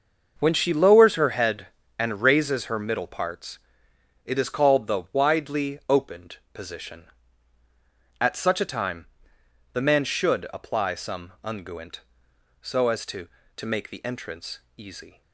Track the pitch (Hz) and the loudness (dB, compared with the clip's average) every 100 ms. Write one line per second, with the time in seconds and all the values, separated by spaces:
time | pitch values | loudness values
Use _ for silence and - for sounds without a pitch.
0 | _ _ _ _ 151 160 175 151 190 214 | _ _ _ _ 0 2 0 4 8 10
1 | 220 - 143 113 117 107 - _ _ - | 8 6 0 2 0 0 -12 _ _ -4
2 | 117 101 123 147 143 131 - 110 104 107 | -4 4 4 4 2 -4 -2 -6 -2 -4
3 | 87 - 85 87 - - _ _ _ _ | -6 -6 -6 -6 -16 -18 _ _ _ _
4 | _ _ - 127 127 - 143 135 107 101 | _ _ -4 -2 -2 2 4 4 2 -4
5 | 87 139 143 160 143 147 143 139 - 139 | -2 0 2 0 -2 -4 -4 -8 2 2
6 | 131 87 87 - _ - 90 82 - 82 | 2 -16 -16 -20 _ -14 -12 -12 -14 -16
7 | 85 _ _ _ _ _ _ _ _ _ | -20 _ _ _ _ _ _ _ _ _
8 | _ _ 120 - 185 185 202 123 95 85 | _ _ -2 0 0 0 -2 -4 -6 -6
9 | - _ _ _ _ _ _ 123 139 147 | -16 _ _ _ _ _ _ -2 2 2
10 | 135 - 180 110 90 - - 113 95 90 | 0 -2 0 0 -4 -14 -6 -2 -2 -4
11 | - 92 87 - 107 107 87 85 85 - | -8 -10 -10 -12 -10 -8 -10 -12 -12 -18
12 | _ _ _ _ _ _ - 131 123 110 | _ _ _ _ _ _ -6 0 0 0
13 | - 98 87 _ _ - 113 110 - 98 | -6 -12 -14 _ _ -12 -6 -6 -6 -10
14 | 120 123 - 82 - - _ - 101 90 | -10 -8 -10 -12 -14 -18 _ -18 -16 -16
15 | 87 90 _ | -20 _ _